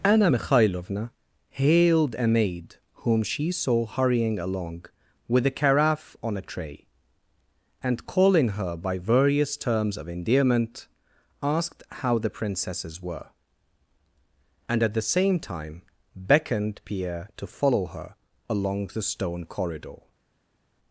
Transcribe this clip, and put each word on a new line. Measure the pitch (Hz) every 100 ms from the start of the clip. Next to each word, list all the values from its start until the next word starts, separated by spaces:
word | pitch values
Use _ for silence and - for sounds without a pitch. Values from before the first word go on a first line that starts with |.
Anna | 196 214 196
Mikhailovna | 120 - 131 110 90 90 101 120 _ _ _ _
hailed | - 139 170 170 165 147
a | 113 113
maid | 117 104 87 85 - _ _
whom | 120 113
she | 107 - 156
saw | 180 - 117 113
hurrying | - 131 123 113 104
along | 90 95 85 85 - _ _ _ -
with | 123 131
a |
carafe | - 147 139 156 156 - -
on | 113 101
a |
tray, | - - 78 71 _ _ _ _ _ _ _ _ _ _
and | 127 120 -
calling | - 190 180 120
her | 101 92 85
by | 92 92
various | 90 123 139 143 143 -
terms | 127 113 107 98
of | 78
endearment, | 87 87 131 135 120 117 - - _ _ _ _ _
asked | 143 156 165 - -
how | - 127 117
the | 107
princesses | - 107 95 - 87 82 82
were, | 90 80 - _ _ _ _ _ _ _ _ _ _ _ _ _ -
and | 117
at | 110 110
the |
same | - 185 196 185
time | - 85 76 80 _ _ _
beckoned | 98 95 151 - 107 107 101
Pierre | - 98 90 87 - -
to | 101
follow | - 139 120 90
her | 82 82 - _ _ -
along | 107 98 98 98
the | 113
stone | - - 92 87 85
corridor. | - 87 80 73 - _ _ _ _ _ _ _ _ _